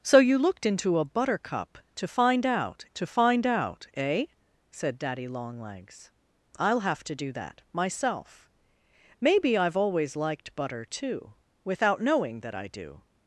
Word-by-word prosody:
"So 275 - +10
you 265 0 +8
looked 350 -1 +1
into 190 -4 +2
a 155 - +2
buttercup 235 - -3 0.2
to - - -4
find 250 0 +4
out 255 -2 -1
to - - -4
find 240 0 +4
out, 240 -3 -1
eh?" 145 - 0 0.4
said 130 -2 -5
Daddy 130 -3 -4
Longlegs. 120 -6 -12 0.5
"I'll 215 +6 +3
have 195 -3 -2
to 155 -3 -7
do 140 -1 -6
that, - - -11
myself. 185 +9 -3 0.7
Maybe 290 - +5
I've 180 0 +1
always 170 -8 +1
liked 155 0 -4
butter, 130 -5 -6
too, 230 - -7 0.3
without 195 +1 +2
knowing 235 - +1
that 115 -2 -9
I 95 +1 -8
do." - - -14
185 Hz, 150 wpm, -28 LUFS, -, 0.7 s, So